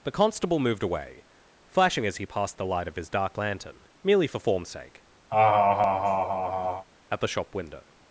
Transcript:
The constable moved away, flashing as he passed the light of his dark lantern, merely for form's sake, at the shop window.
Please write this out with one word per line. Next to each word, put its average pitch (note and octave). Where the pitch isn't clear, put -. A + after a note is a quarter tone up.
The C#3
constable F#3
moved A#2+
away, D2
flashing F3
as F#2+
he G2+
passed G2+
the G2
light F2
of D#2+
his E2+
dark G2
lantern, G2+
merely F#3+
for B2
form's F#2
sake, -
at G#2
the A2
shop -
window. D#2+